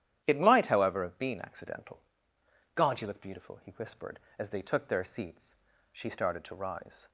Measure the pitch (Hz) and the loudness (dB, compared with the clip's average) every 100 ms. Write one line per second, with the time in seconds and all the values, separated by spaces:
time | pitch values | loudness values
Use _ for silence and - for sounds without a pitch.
0 | _ _ - 139 190 247 - 104 95 92 | _ _ 0 6 8 6 6 4 4 2
1 | 90 - 131 104 - - - - - - | -4 -4 -6 -4 -10 -12 -10 -10 -12 -20
2 | _ _ _ _ _ _ _ - 151 123 | _ _ _ _ _ _ _ 2 2 2
3 | 104 101 98 92 - - - - 110 - | -6 -6 -10 -12 -14 -18 -18 -10 -12 -10
4 | - - _ - 104 101 - - - 98 | -12 -12 _ -10 -6 -6 -2 -2 0 -2
5 | 92 - 90 - - _ _ _ _ - | -2 -8 -8 -10 -20 _ _ _ _ -10
6 | 113 - 95 85 - 90 95 85 - - | -8 -2 -2 -2 -10 -8 -6 -8 -12 -18
7 | - | -20